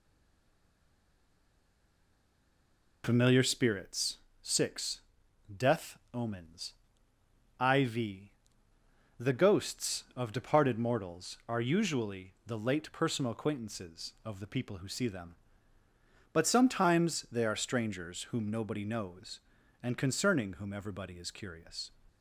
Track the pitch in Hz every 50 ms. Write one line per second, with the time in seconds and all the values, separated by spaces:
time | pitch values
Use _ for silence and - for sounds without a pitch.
0 | _ _ _ _ _ _ _ _ _ _ _ _ _ _ _ _ _ _ _ _
1 | _ _ _ _ _ _ _ _ _ _ _ _ _ _ _ _ _ _ _ _
2 | _ _ _ _ _ _ _ _ _ _ _ _ _ _ _ _ _ _ _ _
3 | - - 117 120 123 127 127 131 127 - - - 131 117 104 95 - - - -
4 | - - - - _ _ _ _ _ - - - 143 - - - - - - -
5 | _ _ _ _ _ _ _ _ _ - 101 95 123 131 160 175 - - - -
6 | _ _ - 123 120 110 104 90 85 80 82 87 - - - _ _ _ _ _
7 | _ _ _ _ _ _ _ _ _ _ _ - 127 131 135 139 135 120 110 120
8 | 117 104 95 95 101 101 _ _ _ _ _ _ _ _ _ _ _ _ _ _
9 | _ _ _ - 120 135 131 117 180 202 202 135 - - - - - - - -
10 | - _ - 123 127 113 101 127 - - - 151 151 131 117 110 117 120 120 110
11 | 98 87 85 90 92 - - - _ - 117 117 120 123 156 208 226 175 151 123
12 | 110 101 98 95 92 92 _ _ _ 113 117 110 104 127 139 156 151 - - -
13 | 165 156 - - 143 120 110 - - 151 151 127 113 101 - - 95 85 82 -
14 | - - _ _ _ 113 104 95 107 - - 131 120 - 104 87 87 95 - -
15 | 131 117 95 92 85 85 82 _ _ _ _ _ _ _ _ _ _ _ _ _
16 | _ _ _ _ _ _ _ 160 160 - - 240 254 254 - - 185 175 170 170
17 | 170 165 143 - - _ 113 117 117 110 107 - - - 135 123 113 110 95 92
18 | 85 85 90 - - - - 120 107 104 107 117 113 101 110 104 101 104 113 117
19 | 104 90 87 92 104 - - - _ _ _ _ _ _ _ _ - 123 123 -
20 | - 135 123 - - 202 190 143 107 98 92 - 104 101 101 101 95 110 95 101
21 | 95 92 90 87 90 - - - 113 95 82 82 82 - - - - - - _
22 | _ - _ _